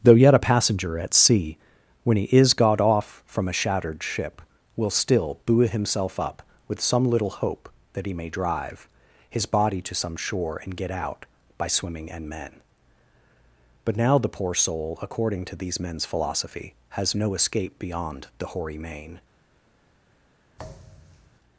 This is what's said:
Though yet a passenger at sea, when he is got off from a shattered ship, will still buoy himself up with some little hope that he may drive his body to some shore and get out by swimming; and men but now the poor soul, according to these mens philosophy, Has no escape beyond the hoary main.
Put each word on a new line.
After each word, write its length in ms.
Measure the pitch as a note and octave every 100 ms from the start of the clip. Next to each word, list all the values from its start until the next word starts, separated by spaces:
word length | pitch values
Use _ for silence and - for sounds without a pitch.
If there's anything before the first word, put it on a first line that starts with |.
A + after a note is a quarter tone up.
Though 120 | A#2+
yet 180 | A#2 C3+
a 60 | C3
passenger 580 | - A#2+ - G2 F#2 E2
at 160 | F2
sea, 440 | - - A2 D#2 - _ _ _ _
when 140 | A#2+ G#2+
he 60 |
is 280 | G2+ C3 C3
got 280 | - A2+ G#2+
off 400 | G#2 G#2+ - -
from 220 | _ - F#2
a 60 |
shattered 480 | F2+ A2 G2 E2 D#2
ship, 400 | - - D2+ - - _ _
will 140 | - G#2+
still 500 | - - A#2+ D#2+ C#2+
buoy 220 | - A2+ A#2+
himself 520 | A2+ G2+ G#2 F#2+ -
up 220 | D2+ - - _ _
with 140 | -
some 280 | - B2 B2+
little 200 | A#2 G2+
hope 400 | - G#2 E2 - _ _
that 120 | -
he 80 | F#2+
may 160 | F2 E2
drive 580 | E2+ F2+ D#2 C#2 - - _ _ _ _
his 160 | A2+
body 360 | - G#2+ G#2+ F#2+
to 140 | -
some 200 | - F2
shore 440 | E2 - G2 E2 D#2+
and 120 | -
get 160 | F2+ F#2
out 340 | F2+ D2+ - - _ _ _
by 100 | E2+
swimming; 420 | - F2 E2 D#2+
and 180 | E2+ D#2
men 340 | D#2 C#2 - _ _ _ _ _ _ _ _ _ _ _ _
but 140 | - G#2+
now 200 | A#2+ C#3
the 120 | A2
poor 240 | - F#2
soul, 460 | F2 - E2 D#2+ E2
according 440 | - - A2+ F#2+
to 100 | F#2
these 240 | F2+ F#2 -
mens 260 | F2 E2
philosophy, 680 | - E2+ D#2 - - - - _ _
Has 260 | - G2
no 180 | G#2 G#2
escape 460 | F#2 - A2 F#2 _
beyond 480 | F#2 E2+ E2 C2+ - _
the 100 | -
hoary 300 | F#2 D#2 D#2
main. 420 | D#2+ D2+ D#2 E2 _ _ _ _ _ _ _ _ _ _ _ _ _ _ - - - - - _ _ _ _